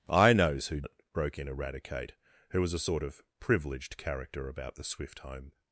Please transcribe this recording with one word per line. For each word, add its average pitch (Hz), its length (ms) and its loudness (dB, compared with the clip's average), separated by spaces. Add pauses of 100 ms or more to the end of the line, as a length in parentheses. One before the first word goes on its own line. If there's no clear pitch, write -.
"I 98 240 8
knows 80 340 4
who 76 140 -4
it!" - 100 -12 (220)
broke 73 260 -2
in 71 80 -8
Eradicate, 67 640 -8 (380)
who 92 100 2
was 87 120 2
a 85 60 -2
sort 78 240 -2
of 69 200 -10 (160)
privileged 73 580 0
character 67 520 -8
about 65 260 -10
the 69 80 -16
Swift - 360 -10
home. 67 340 -12 (200)